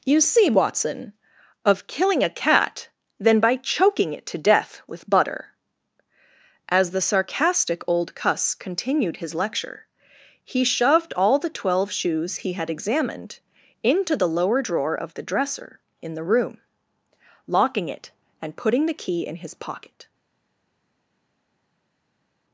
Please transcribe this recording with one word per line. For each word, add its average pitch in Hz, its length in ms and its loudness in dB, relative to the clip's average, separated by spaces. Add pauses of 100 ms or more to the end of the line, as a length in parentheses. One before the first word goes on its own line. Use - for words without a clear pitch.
You 285 160 4
see, 370 300 4
Watson, 196 640 0 (500)
of 202 240 2
killing 349 360 2
a 170 60 0
cat - 600 0 (300)
than 220 200 4
by 226 160 4
choking 262 580 0
it - 140 -12
to - 100 -8
death 170 500 2
with - 220 -14
butter!" - 400 2 (1200)
As 185 200 2
the 185 120 -2
sarcastic 196 880 0
old 175 280 0
cuss - 400 -2
continued 196 600 -2
his 170 180 -8
lecture, 190 500 -6 (580)
he 254 200 -2
shoved 285 500 2
all 202 240 4
the 311 140 -2
twelve 190 400 0
shoes 165 460 -2
he 180 160 -6
had 175 160 -6
examined 175 720 -4 (420)
into 330 320 2
the 190 140 0
lower 190 340 0
drawer 160 340 -2
of - 200 -8
the - 60 -8
dresser 233 580 -6 (200)
in 160 140 -8
the 160 100 -6
room, 196 360 0 (840)
locking 185 440 0
it - 220 -12 (280)
and 156 160 -10
putting 262 300 2
the 320 80 -2
key 170 340 -4
in 165 80 -8
his 170 180 -14
pocket. - 540 -14 (2500)